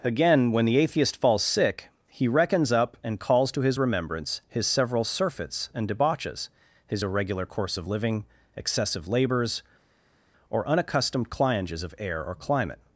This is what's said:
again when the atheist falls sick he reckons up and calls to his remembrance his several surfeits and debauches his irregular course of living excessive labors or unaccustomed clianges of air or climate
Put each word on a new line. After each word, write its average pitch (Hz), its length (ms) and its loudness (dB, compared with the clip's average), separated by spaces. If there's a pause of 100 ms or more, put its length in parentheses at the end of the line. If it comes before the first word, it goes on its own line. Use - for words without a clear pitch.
again 127 480 4
when 113 140 4
the 117 140 4
atheist 151 360 2
falls 110 280 4
sick - 460 0 (180)
he - 200 -2
reckons 151 440 2
up 120 320 2
and 110 160 -4
calls 131 320 2
to 143 100 -4
his 131 180 0
remembrance 85 720 -4
his 110 180 -4
several 120 380 0
surfeits - 720 -4
and 110 160 -4
debauches 139 580 -2 (400)
his 104 160 -4
irregular 95 460 -2
course - 300 -4
of 85 100 -8
living 107 400 -2 (300)
excessive 95 520 -4
labors 120 540 0 (880)
or 110 180 -2
unaccustomed 143 600 0
clianges 95 520 0
of 87 160 -10
air 85 240 -4
or 90 120 -6
climate 101 460 -2 (160)